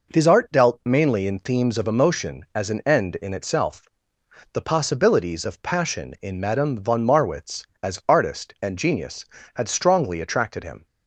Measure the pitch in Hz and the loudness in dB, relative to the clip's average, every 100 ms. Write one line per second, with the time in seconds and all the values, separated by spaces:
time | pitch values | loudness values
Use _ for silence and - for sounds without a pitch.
0 | _ 165 156 208 - 143 123 120 123 131 | _ 4 6 6 4 4 4 4 0 2
1 | 156 110 98 98 - 127 123 110 107 110 | 2 0 -2 -4 -2 0 0 0 -2 2
2 | 160 170 85 65 - 107 98 110 135 147 | 2 2 -8 -10 -10 -8 -4 -4 0 0
3 | 95 85 98 95 - 156 82 - _ _ | 0 -6 -8 -8 -4 -2 -2 -6 _ _
4 | _ _ _ - _ 123 - 160 147 131 | _ _ _ -20 _ -8 -2 -2 -2 2
5 | 208 170 87 82 - - - 175 165 - | 4 2 0 -6 -8 -8 -6 -4 -4 -6
6 | 65 - 98 92 98 117 147 113 101 117 | -10 -12 -8 -6 -2 -2 -2 -2 0 0
7 | 117 151 113 73 - - - _ 98 92 | 4 2 2 -6 -12 -16 -16 _ -8 -4
8 | - 156 90 - - - 101 95 160 127 | 2 2 2 -6 -16 -8 -8 -2 -2 -2
9 | 64 - - - - - 120 - 175 185 | -6 -14 -18 -20 -14 -8 -4 0 2 2
10 | 120 82 80 131 113 - 82 55 _ _ | 0 -4 -4 -4 -4 -6 -10 -16 _ _